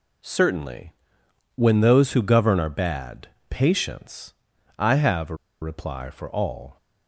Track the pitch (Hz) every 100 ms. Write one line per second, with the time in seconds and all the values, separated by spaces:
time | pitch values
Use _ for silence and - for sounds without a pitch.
0 | _ _ - - 180 87 69 57 82 _
1 | _ _ _ _ _ - 113 107 113 127
2 | 139 131 101 117 107 92 78 73 90 71
3 | 64 57 - _ _ - 139 190 - -
4 | - - - _ _ _ _ - 107 139
5 | 147 85 78 80 _ _ 78 - 80 67
6 | 65 - 82 101 92 62 64 _ _ _